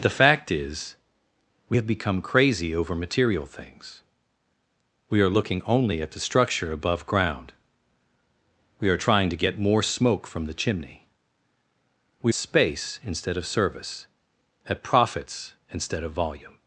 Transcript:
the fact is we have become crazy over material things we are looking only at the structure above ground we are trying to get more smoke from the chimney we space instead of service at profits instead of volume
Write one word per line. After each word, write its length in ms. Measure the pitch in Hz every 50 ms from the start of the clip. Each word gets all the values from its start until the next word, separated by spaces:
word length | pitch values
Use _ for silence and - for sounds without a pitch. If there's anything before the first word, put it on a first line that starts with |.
the 80 | - 120
fact 400 | - - 131 143 151 147 - -
is 460 | 90 76 71 71 76 - - - - _ _ _ _ _ _ _ _ _ _ _ _ _ _ _
we 80 | 113
have 100 | 120 110
become 360 | 110 110 - - 104 95 92
crazy 520 | 87 - - 131 135 139 117 87 87 82
over 220 | 80 85 82 - 90
material 500 | 82 87 87 - 131 127 117 98 80 71
things 580 | 69 - - - - - - - - - - _ _ _ _ _ _ _ _ _ _ _ _ _ _ _ _ _ _ _ _ _ _
we 120 | 117 104
are 80 | 101 92
looking 320 | 95 107 101 - 92 92 -
only 340 | - 113 131 131 104 85 80
at 120 | 78 78
the 80 | - 80
structure 500 | - - - 127 123 - - - 90 82
above 340 | 78 76 78 87 87 82 -
ground 460 | - 104 98 92 85 76 65 65 - _ _ _ _ _ _ _ _ _ _ _ _ _ _ _ _ _ _ _ _ _ _ _ _ _ _
we 100 | 110 98
are 80 | 90
trying 320 | 82 - - 110 101 95 90
to 40 | 85
get 240 | 80 90 95 - 107
more 240 | 101 101 104 107
smoke 420 | 101 - - - 123 123 104 87 -
from 200 | - - 85 80
the 80 | 78
chimney 560 | 80 - - 120 104 87 71 - - - _ _ _ _ _ _ _ _ _ _ _ _ _ _ _ _ _ _ _ _ _ _ _ _
we 100 | - 117 113
space 680 | - - - - 160 127 85 73 - - - - -
instead 360 | - 104 90 - - 92 87
of 80 | 90 87
service 600 | - - 117 101 87 - - - - - - - _ _ _ _ _ _ _ _ _ _ _ _
at 160 | - - -
profits 720 | - - - 127 120 - - 85 67 - - - - - _ _ _ _
instead 320 | - 82 - - - 82 82
of 80 | 82
volume 440 | 78 87 85 78 71 - - - - _ _